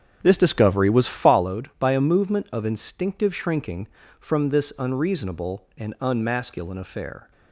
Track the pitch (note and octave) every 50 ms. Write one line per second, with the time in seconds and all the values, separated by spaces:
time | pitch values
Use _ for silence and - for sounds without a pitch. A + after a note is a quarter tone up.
0 | _ _ _ _ - F3 F#3+ - F3+ D#3 - - A2+ G2 F#2 G2 G2 G2+ A2 B2
1 | B2 - - - - D#3+ B2+ G2+ F2+ F#2 F#2+ A2 C#3 - _ _ C3+ C3 C3+ C3+
2 | C#3 D3+ E3+ G3 G3+ F#3 G#3 G#3 - _ - A2+ G#2 A2 A2 G#2 - - - -
3 | F3+ G3 F#3+ - G#3+ G3+ F3 - - F3+ E3 D3+ - - F2 F2 G2 - _ _
4 | - - _ _ - - D#3+ D3+ D3 C#3+ C#3 D3 C#3+ - - - B2+ B2+ C3 C3
5 | D3+ F#3 G3 D3 B2 F#2 F2 D#2+ E2+ F2+ F#2 - _ _ _ - A2 A2 G#2+ _
6 | - C3 B2+ A#2 A2 A2+ A#2+ B2 A#2 - - - E2+ F2 F#2 F#2 F#2 - - G#2+
7 | E2 C2+ - - - _ _ _ _ _